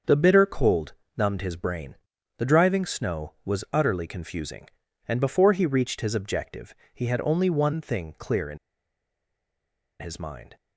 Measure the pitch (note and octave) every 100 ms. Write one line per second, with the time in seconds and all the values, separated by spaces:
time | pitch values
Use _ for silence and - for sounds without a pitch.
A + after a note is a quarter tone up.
0 | - D3 F3 G3 G3 - A#2 F2 D#2 -
1 | _ - G#2 G2 F#2+ E2+ F#2+ F2 C#2 -
2 | _ _ _ _ B2+ D#3 F3+ F#3+ F#3 -
3 | G#2 D#2+ D#2 _ - G2 - D3+ C#3+ F2+
4 | E2+ F#2 E2 E2+ D2 A#1+ - _ _ _
5 | - A#2+ C3+ - F#3+ F#3 E3 C3+ B2 -
6 | A2+ A2 G2 F2 - - - - _ -
7 | A#2+ B2 - E3 F#3 D3+ D3 D#3+ - G#2+
8 | D#2+ - - A2 D2 D2 _ _ _ _
9 | _ _ _ _ _ _ _ _ _ _
10 | E2+ E2+ E2 C2 A1+ - _